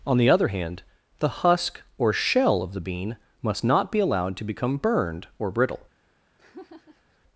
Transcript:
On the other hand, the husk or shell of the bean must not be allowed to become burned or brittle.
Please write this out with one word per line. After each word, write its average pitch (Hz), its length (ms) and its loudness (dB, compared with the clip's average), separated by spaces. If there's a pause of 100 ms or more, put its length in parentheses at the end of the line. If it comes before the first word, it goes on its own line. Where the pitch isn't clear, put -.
On 131 120 2
the 123 120 6
other 156 180 4
hand, 90 360 -4 (360)
the 147 100 0
husk - 520 0 (160)
or 113 140 2
shell 113 520 2
of 95 100 -8
the 98 80 -6
bean 92 360 -6 (240)
must 107 220 -2
not 151 280 2
be 214 80 0
allowed 98 380 0
to - 60 -10
become 120 340 -4
burned 107 500 -2 (100)
or 101 140 -4
brittle. 120 300 0 (1500)